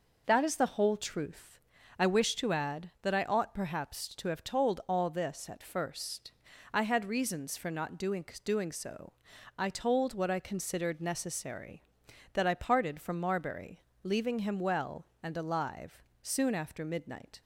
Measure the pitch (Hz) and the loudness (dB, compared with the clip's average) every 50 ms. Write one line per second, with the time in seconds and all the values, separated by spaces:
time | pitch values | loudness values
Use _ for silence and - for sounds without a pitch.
0 | _ _ _ _ _ - 220 247 285 320 - - 247 240 - - 208 208 214 208 | _ _ _ _ _ 4 4 6 6 2 4 2 2 2 4 4 4 4 4 2
1 | - - - 175 151 - - - - - - - _ _ _ - - - - - | -4 -4 -4 -4 -4 -4 -8 -16 -20 -20 -20 -20 _ _ _ -20 -20 -20 0 2
2 | 185 185 185 220 226 - - - - 220 175 151 143 143 143 156 175 175 _ _ | 2 6 6 6 4 4 0 0 2 2 2 2 2 0 -2 -6 -8 -12 _ _
3 | - 196 185 - - - - 170 - - _ 202 196 151 165 160 143 - - - | 0 2 2 2 2 4 2 2 2 0 _ -2 -2 0 0 -4 -4 -4 -8 -10
4 | - - - - - 185 160 - _ - 240 262 277 240 185 - - - 185 180 | -10 -10 -10 -4 -2 -2 -2 -2 _ -2 2 4 4 4 2 0 -2 0 2 2
5 | 180 175 160 180 170 139 - - - - - - - - - 185 156 113 - - | 2 2 0 -2 -2 -2 -4 -8 -12 -12 -12 -12 -14 -6 -2 -2 -2 -2 -4 -8
6 | - - - - _ - _ _ _ - - - - - - 202 220 214 240 233 | -8 -8 -8 -10 _ -20 _ _ _ -20 -20 -20 -16 -2 0 0 2 4 2 2
7 | 208 190 220 247 262 220 190 151 139 143 - - - 175 160 156 156 - - 170 | 2 0 0 0 0 0 -2 -4 -6 -6 -8 -6 -4 -4 -2 -2 -4 -6 -4 -4
8 | 190 190 202 185 165 - - - _ - 208 214 190 165 - - - - - - | -2 -2 -2 -2 -4 -10 -14 -8 _ 0 0 0 0 -2 -6 -8 -8 -10 -10 -12
9 | - - _ _ _ - - - - - _ - 190 196 - - - 240 247 262 | -14 -16 _ _ _ -20 -20 -20 -20 -18 _ -4 -4 -2 -2 0 2 4 4 4
10 | 262 262 - 196 185 180 185 185 - - 202 185 - - - 175 170 170 165 156 | 4 2 0 0 0 2 0 -2 -2 -2 -4 -4 -2 -2 -2 0 0 0 0 0
11 | 165 175 170 - - 175 - - - 135 113 - - - - - _ _ _ _ | -2 -2 -2 -2 -4 -6 -6 -6 -6 -6 -8 -8 -10 -12 -16 -18 _ _ _ _
12 | _ - - - - - _ 202 185 180 175 - - - 240 254 220 156 147 156 | _ -20 -20 -20 -20 -2 _ 4 4 4 2 2 4 4 6 6 6 2 -4 -4
13 | - - 175 175 175 180 185 180 151 143 - 85 - - - - _ _ _ _ | -6 -4 -4 0 0 2 0 0 0 -2 -6 -6 -8 -12 -14 -18 _ _ _ _
14 | - 185 196 220 226 247 240 226 202 214 208 190 180 190 180 160 131 135 - 151 | -2 0 0 2 2 0 0 0 0 0 0 0 2 2 2 2 0 -2 -6 -10
15 | - _ _ _ - 165 160 170 160 160 165 160 151 127 - - - - - - | -12 _ _ _ -8 -6 -4 -4 -2 0 0 0 0 -2 -4 -8 -14 -14 -16 -20
16 | - _ _ _ _ - - - 269 262 220 170 151 - - - 160 156 170 165 | -20 _ _ _ _ -2 0 2 2 2 2 0 -2 -4 -6 -8 -4 -4 -4 -4
17 | 151 - 127 - - _ - - _ | -4 -6 -12 -12 -12 _ -20 -20 _